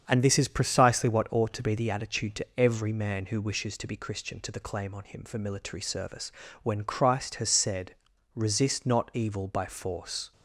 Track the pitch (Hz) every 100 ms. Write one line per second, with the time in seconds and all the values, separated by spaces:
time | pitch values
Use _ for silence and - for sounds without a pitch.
0 | - 127 131 - 131 - 127 - 123 117
1 | 123 110 - 117 110 - 117 107 117 104
2 | 110 - 107 104 - - 123 110 110 110
3 | 104 98 95 110 104 98 107 - - 110
4 | - 104 - - - 101 - 104 98 101
5 | - 104 101 113 101 98 - - - 95
6 | 92 - - - - - 117 104 104 -
7 | 131 127 - - 110 - - 95 92 -
8 | _ _ _ 117 110 104 135 - 127 120
9 | - 123 110 101 95 101 92 - 95 87
10 | - - - _